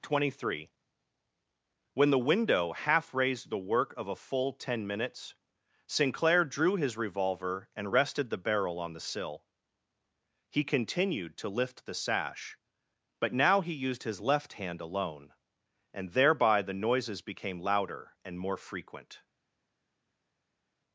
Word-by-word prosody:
Twenty 145 -2 0
three 75 - -4 1.2
When 145 +3 +5
the 135 -2 +5
window 125 - +3
half 160 - +2
raised 130 -1 0
the - - -2
work 95 - 0
of - - -7
a - - -4
full 130 +1 -2
ten 120 -5 -4
minutes 110 +5 -5 0.5
Sinclair 160 +5 +4
drew 160 +6 +2
his 140 - -1
revolver 95 -3 -3
and 100 -2 -6
rested 140 -2 +3
the - - -2
barrel 90 -3 0
on 85 -1 -6
the 80 - -13
sill. 85 - -6 1.1
He 150 - +2
continued 145 - -1
to - - -5
lift 125 +4 -3
the - - -8
sash, - - -3 0.6
but - - 0
now 185 +10 +6
he 170 -1 -5
used 130 -3 -4
his 105 -4 -5
left 145 +4 +1
hand 85 -4 -7
alone, 80 -5 -5 0.6
and 95 -2 -8
thereby 130 - +6
the 95 0 -6
noises 110 -2 0
became 95 -2 -7
louder 100 +1 -2
and 90 -1 -9
more 95 +1 -3
frequent. - - -12
120 Hz, 135 wpm, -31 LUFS, 95-145 Hz, 1.2 s, now